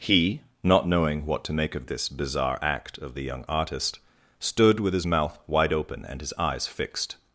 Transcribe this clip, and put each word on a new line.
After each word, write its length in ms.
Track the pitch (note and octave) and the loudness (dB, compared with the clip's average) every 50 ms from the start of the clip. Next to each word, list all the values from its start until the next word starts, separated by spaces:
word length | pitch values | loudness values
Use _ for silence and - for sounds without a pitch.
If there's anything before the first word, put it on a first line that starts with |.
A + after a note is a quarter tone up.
| - | 4
He, 380 | - G2+ F2+ E2 F#2 A2 - - _ _ _ - | 6 6 6 6 4 0 -4 -10 _ _ _ 4
not 240 | F#2 F#2 F#2 - | 6 6 6 6
knowing 400 | F2 F2 F2 E2 D#2 D2+ D2+ D2 | 4 2 4 4 2 0 -2 -2
what 160 | D2+ D2+ - - | -2 -4 -4 -2
to 100 | - D#2 | -4 -2
make 220 | D#2 D#2 D#2 - | -2 -2 -2 -4
of 100 | D2 B1 | -8 -6
this 240 | B1+ C2 B1 - - | -6 -6 -6 -6 -8
bizarre 480 | C2+ C2 D2 C2+ C2+ C#2 C2+ C2 C2 - | -4 -6 -6 -4 -2 -2 -2 -2 -2 -2
act 380 | - D2+ D2 B1 - - - | -2 -2 -2 -2 -6 -14 -14
of 160 | - D2+ C2+ B1+ | -12 -12 -10 -8
the 80 | C2+ | -8
young 240 | C2+ C2 B1+ B1+ A#1+ | -6 -6 -6 -8 -6
artist, 520 | - D#2 D#2 D#2+ - D2 C2 - - - - _ _ _ _ _ _ _ _ | -4 -2 -2 -2 -2 -4 -6 -6 -6 -8 -10 _ _ _ _ _ _ _ _
stood 400 | - - - - A2+ A2 G#2+ G#2+ | -10 -4 4 6 6 6 6 4
with 140 | G#2 F#2+ F2+ | 2 0 0
his 120 | F#2 E2 | 0 0
mouth 360 | E2+ E2+ D#2+ D2+ D2 - - _ | 2 2 2 2 0 -4 -12 _
wide 260 | - D2+ D#2 D#2+ D#2 D#2 | 0 2 2 4 4 2
open 320 | D#2 D2 - - A#1+ - | -2 -2 -4 -8 -12 -10
and 140 | - C2 C#2 | -12 -10 -10
his 140 | D2+ D2 - | -10 -10 -4
eyes 300 | - E2+ D2+ C2 B1 - | -2 -2 -2 -2 -4 -8
fixed. 480 | - - - C#2+ - - - - - - _ _ _ | -10 -6 -6 -6 -6 -4 -8 -8 -8 -10 _ _ _